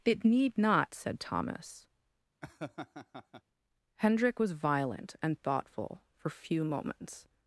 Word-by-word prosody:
It 225 -2 +2
need 245 +1 +5
not," 215 0 +4
said - - -6
Thomas. - - -6 2.1
Hendrik 225 +1 +3
was 220 -3 +2
violent 145 -5 -1
and 155 -1 -1
thoughtful 135 0 -4 0.2
for - - -5
few 160 -1 -3
moments. 145 -3 -6
210 Hz, 105 wpm, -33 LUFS, 150-225 Hz, 2.1 s, need